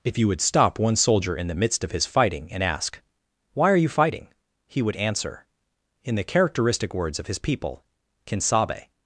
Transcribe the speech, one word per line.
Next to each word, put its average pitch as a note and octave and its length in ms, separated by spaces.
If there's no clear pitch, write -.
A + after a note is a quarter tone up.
If A#2+ 140
you A2+ 100
would F#2 140
stop - 380
one A2 160
soldier F#2 400
in F2 120
the F2 80
midst G#2+ 280
of F2 80
his - 160
fighting G2 440
and F#2+ 120
ask: - 360
"Why D#3+ 160
are G3 60
you E3 140
fighting?" - 400
he - 140
would G#2+ 140
answer G#2 500
in A#2+ 120
the G2+ 80
characteristic A#2+ 680
words E2 260
of - 80
his G2 100
people, - 460
"Quien G#2 160
sabe?" A2 460